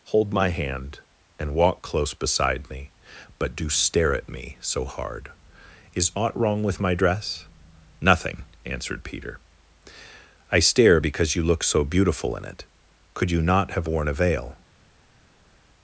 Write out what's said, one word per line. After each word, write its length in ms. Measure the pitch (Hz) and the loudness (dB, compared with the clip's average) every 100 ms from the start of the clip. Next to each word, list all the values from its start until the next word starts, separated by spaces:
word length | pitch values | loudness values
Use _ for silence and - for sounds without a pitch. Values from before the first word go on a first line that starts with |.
Hold 280 | - 107 104 | 2 2 2
my 160 | 95 95 | 2 0
hand 500 | 85 69 67 67 - _ _ _ - | 0 -4 -6 -8 -12 _ _ _ -8
and 160 | 76 | -4
walk 280 | 76 87 - | 4 4 2
close 320 | - 80 73 | -4 -2 -2
beside 560 | - 71 - 67 65 - | -4 -4 0 -2 -2 -8
me, 220 | 65 69 _ - - - - | -14 -14 _ -20 -20 -20 -6
but 160 | 76 | -6
do 140 | - 78 | -4 -2
stare 440 | - - 85 78 | 0 2 2 2
at 160 | 65 - | 0 -6
me 280 | 60 64 - | -12 -14 -10
so 240 | - - | -6 -4
hard. 460 | 67 - - 57 - - - - - - - | -6 -8 -10 -10 -16 -20 -20 -20 -20 -20 -8
Is 180 | - - | 0 0
aught 220 | 101 113 - | 0 -2 0
wrong 260 | 110 104 | 0 2
with 160 | 104 90 | -2 0
my 160 | 95 | -2
dress?" 520 | 90 92 95 - - - - - - - - | 2 2 0 -6 -12 -16 -20 -20 -20 -20 -2
"Nothing," 460 | 92 90 - - - - | 2 2 0 -10 -18 -16
answered 380 | - 67 - 58 | -12 -10 -8 -8
Peter. 360 | - - 58 - _ _ _ _ - - - - - _ _ | -8 -12 -12 -16 _ _ _ _ -20 -20 -20 -20 -20 _ _
"I 80 | 92 | 2
stare 400 | - - 110 82 | 4 6 8 6
because 380 | 76 - 80 | 4 0 0
you 80 | 87 | 0
look 200 | 82 80 | 0 0
so 200 | - 80 | 2 0
beautiful 520 | 73 90 95 - 62 | 2 2 2 0 -4
in 100 | 52 | -6
it. 200 | 50 - - _ _ _ _ | -10 -16 -20 _ _ _ _
Could 180 | - 92 | -4 0
you 100 | 85 | 2
not 300 | 80 92 92 | 4 2 2
have 160 | - 80 | -4 -2
worn 200 | 80 76 | -2 -2
a 60 | |
veil? 440 | 69 87 69 60 - _ _ _ _ _ _ _ _ _ _ _ _ | 0 2 0 -4 -16 _ _ _ _ _ _ _ _ _ _ _ _